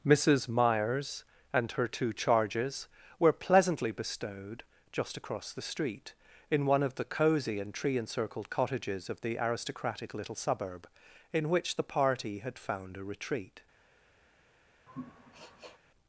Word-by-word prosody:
Missus 145 Hz, -2 st, +6 dB
Myers 120 Hz, +4 st, +2 dB, 0.3 s
and 120 Hz, -4 st, +2 dB
her 125 Hz, -, +1 dB
two 120 Hz, 0 st, -2 dB
charges 115 Hz, +3 st, +1 dB, 0.3 s
were 160 Hz, -2 st, +8 dB
pleasantly 180 Hz, -10 st, +5 dB
bestowed 105 Hz, 0 st, -7 dB, 0.3 s
just -, -, -3 dB
across -, -, -7 dB
the -, -, -9 dB
street, -, -, -5 dB, 0.3 s
in 150 Hz, -2 st, +3 dB
one 140 Hz, 0 st, +5 dB
of 135 Hz, -2 st, 0 dB
the -, -, -2 dB
cosy 155 Hz, -9 st, +2 dB
and 100 Hz, +1 st, -6 dB
tree 135 Hz, +4 st, 0 dB
encircled 110 Hz, -2 st, -4 dB
cottages 120 Hz, -8 st, -2 dB
of -, -, -8 dB
the 115 Hz, 0 st, -3 dB
aristocratic 115 Hz, -1 st, -3 dB
little -, -, -7 dB
suburb, 90 Hz, -2 st, -3 dB, 0.4 s
in 155 Hz, -1 st, 0 dB
which 175 Hz, 0 st, +2 dB
the 160 Hz, -, 0 dB
party 130 Hz, -9 st, +1 dB
had 125 Hz, +4 st, -8 dB
found 95 Hz, -2 st, -7 dB
a 95 Hz, -, -9 dB
retreat. 100 Hz, +1 st, -6 dB
120 Hz, 130 wpm, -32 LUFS, 110-140 Hz, 0.4 s, were